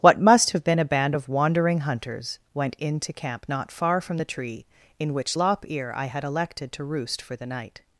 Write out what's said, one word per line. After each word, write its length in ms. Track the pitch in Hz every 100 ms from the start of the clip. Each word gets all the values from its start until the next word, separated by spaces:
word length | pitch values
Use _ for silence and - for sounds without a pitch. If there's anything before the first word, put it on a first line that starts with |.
What 180 | 175 -
must 300 | 202 233 -
have 140 | 180
been 160 | 170 165
a 60 |
band 280 | 151 139 139
of 160 | 143 131
wandering 520 | 135 151 170 170 170
hunters 580 | 143 117 127 113 120 - _
went 200 | 143 139 -
into 340 | 147 151 -
camp 320 | - 139 117 -
not 240 | 135 -
far 300 | - 170 180
from 160 | -
the 100 | 165
tree 400 | 160 - 123 113 - _ _ _
in 160 | 151
which 240 | 139 127
Lop 300 | 160 180 202 -
Ear 260 | 151 123 113
I 100 | 135
had 160 | 143
elected 480 | 143 151 170 - 131
to 100 | -
roost 380 | 143 151 117 -
for 160 | - 123
the 80 | 123
night. 340 | 127 110 - _